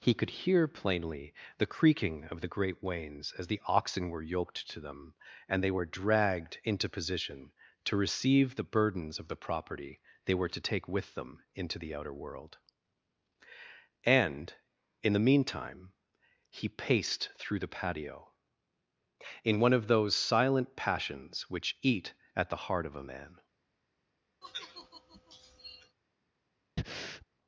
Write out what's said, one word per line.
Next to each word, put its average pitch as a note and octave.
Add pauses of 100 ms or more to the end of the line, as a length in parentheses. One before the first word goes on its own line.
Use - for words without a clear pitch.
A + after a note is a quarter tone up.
He A#2+
could -
hear F3
plainly E2 (280)
the G#2+
creaking E2+
of E2
the F2+
great F#2+
wains D#2+
as F2
the G2+
oxen F#2
were E2
yoked F2
to -
them D2 (340)
and F#2+
they F#2+
were F#2
dragged F#2+
into G2+
position D#2 (340)
to -
receive C3
the G#2
burdens F#2
of D#2+
the E2
property D2 (260)
they F#2+
were F2+
to -
take G2
with F#2
them C2+ (100)
into F2
the D#2
outer D2
world. C#2+ (1500)
And, F2+ (500)
in G#2
the G2+
meantime, F#2+ (560)
he -
paced -
through -
the F2+
patio D2+ (1120)
in G#2+
one A#2+
of A2+
those G#2+
silent B2+
passions D#2
which -
eat A#2+ (240)
at F2+
the -
heart F2
of C#2+
a C#2
man. C#2 (4000)